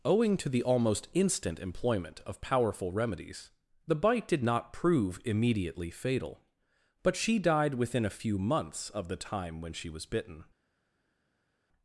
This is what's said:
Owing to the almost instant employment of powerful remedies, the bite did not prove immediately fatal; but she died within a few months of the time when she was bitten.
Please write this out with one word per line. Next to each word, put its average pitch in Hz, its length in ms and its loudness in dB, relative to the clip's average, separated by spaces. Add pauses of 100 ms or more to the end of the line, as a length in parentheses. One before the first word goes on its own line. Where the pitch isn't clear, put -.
Owing 208 340 4
to - 120 -4
the 123 140 2
almost 120 500 2
instant 165 460 0
employment 92 600 -2
of - 200 -10
powerful 107 500 0
remedies, 90 600 -4 (340)
the 156 100 2
bite 214 320 2
did 139 180 0
not 117 300 0
prove 123 520 2
immediately 104 680 0
fatal; 117 500 -6 (640)
but 180 140 2
she 226 220 0
died 151 360 4
within 120 300 0
a 98 60 0
few 104 280 -2
months 101 520 -2
of 95 180 -6
the 90 80 -6
time 85 440 -6
when 82 120 -8
she - 160 -10
was 78 160 -10
bitten. 82 400 -8 (1400)